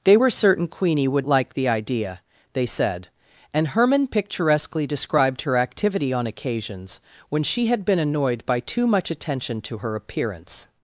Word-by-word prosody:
They 200 +2 +9
were 255 +3 +6
certain 190 -6 +3
Queenie 155 -7 +1
would 140 0 0
like 135 -3 +2
the 130 - -1
idea, 110 -5 -2 0.3
they 125 -1 0
said, 90 -5 -3 0.4
and 155 +1 +1
Herman 255 - +4
picturesquely 160 - 0
described 135 -2 +1
her 130 -5 0
activity 140 +4 0
on 120 -2 -1
occasions 110 -6 -7 0.3
when 150 +1 0
she 240 +10 +1
had 230 -4 +1
been 195 -1 +3
annoyed 145 -6 0
by 125 -1 +1
too 240 - -1
much 200 -7 +2
attention 135 -7 -4
to 110 0 -7
her 110 0 -4
appearance. - - -6
145 Hz, 165 wpm, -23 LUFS, 120-185 Hz, 0.4 s, They